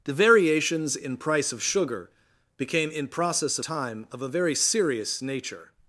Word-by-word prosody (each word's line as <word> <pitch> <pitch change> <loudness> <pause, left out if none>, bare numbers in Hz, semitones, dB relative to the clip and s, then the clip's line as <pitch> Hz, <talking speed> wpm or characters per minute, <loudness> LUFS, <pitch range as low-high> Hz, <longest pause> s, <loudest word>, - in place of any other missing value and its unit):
The 140 - -5
variations 160 - +4
in 130 -3 -8
price 155 -1 0
of 120 -4 -11
sugar 125 - -1 0.5
became 155 +4 -1
in 150 -3 -6
process 165 -1 -1
time 125 -6 -6
of 125 0 -13
a 135 - -5
very 170 +1 -1
serious 130 - +1
nature. 130 -1 -8
150 Hz, 155 wpm, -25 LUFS, 130-165 Hz, 0.5 s, variations